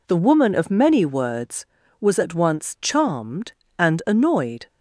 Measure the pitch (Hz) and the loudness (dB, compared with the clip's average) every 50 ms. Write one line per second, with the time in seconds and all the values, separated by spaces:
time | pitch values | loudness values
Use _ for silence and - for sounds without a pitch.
0 | _ - 185 170 170 247 311 311 269 214 185 143 160 - 196 202 269 330 311 240 | _ 0 0 2 4 4 4 4 4 2 2 0 -2 0 2 2 4 4 4 2
1 | 175 143 135 135 127 120 117 117 120 _ - - - _ _ _ _ _ _ _ | 0 0 -2 -2 -2 -2 -4 -6 -8 _ -12 -16 -16 _ _ _ _ _ _ _
2 | 214 202 190 - 175 165 170 165 170 165 156 156 - - - _ - - - 294 | -2 0 0 0 -2 -2 -2 0 0 0 0 -2 -6 -12 -12 _ -8 -2 0 0
3 | 311 247 151 123 110 110 127 180 233 - _ _ _ _ _ - 175 165 160 165 | 0 0 -2 -6 -8 -8 -10 -10 -10 -12 _ _ _ _ _ 0 2 2 2 0
4 | - - 208 220 269 330 330 190 131 117 117 117 - _ _ _ | -2 0 2 2 2 2 2 0 -2 -4 -8 -12 -16 _ _ _